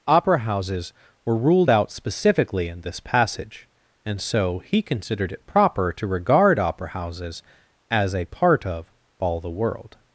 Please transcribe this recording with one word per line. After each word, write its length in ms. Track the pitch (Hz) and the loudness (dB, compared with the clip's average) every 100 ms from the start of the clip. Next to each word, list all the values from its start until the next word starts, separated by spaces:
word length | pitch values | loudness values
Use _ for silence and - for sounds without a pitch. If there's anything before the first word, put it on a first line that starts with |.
| - | 4
Opera 320 | 160 190 165 | 2 4 0
houses 540 | 113 101 92 92 85 _ _ _ | 0 -2 -2 -6 -6 _ _ _
were 120 | - 113 | -2 0
ruled 340 | 135 185 165 | 4 4 6
out 220 | 110 - | 4 2
specifically 760 | - 117 - 208 196 120 95 85 | -4 -8 0 2 2 0 -2 -4
in 140 | 87 | -6
this 180 | 87 - | -10 -12
passage, 680 | - 123 113 - - - _ _ _ _ | -2 0 0 -2 -12 -16 _ _ _ _
and 160 | 110 98 | -8 -6
so 380 | - 113 92 90 | -2 0 0 -2
he 240 | - 214 | -2 -2
considered 500 | - 117 - 104 95 | -2 -8 -4 -4 -4
it 140 | - - | -6 -2
proper 460 | 202 196 - 90 | 2 2 2 -2
to 140 | - 101 | -2 -4
regard 520 | 92 90 147 202 160 | -4 2 4 4 4
opera 320 | 87 - 90 | 0 -4 -10
houses 520 | 101 85 85 87 82 _ _ _ _ _ | -8 -8 -8 -10 -12 _ _ _ _ _
as 240 | 113 98 | 0 0
a 120 | 92 87 | -2 -6
part 400 | - 175 151 95 | 0 2 2 0
of 260 | 82 85 _ _ _ | -8 -12 _ _ _
"all 220 | 90 85 | -4 -4
the 100 | 85 | -6
world." 480 | 85 113 - 110 - _ | -4 -4 -4 -14 -20 _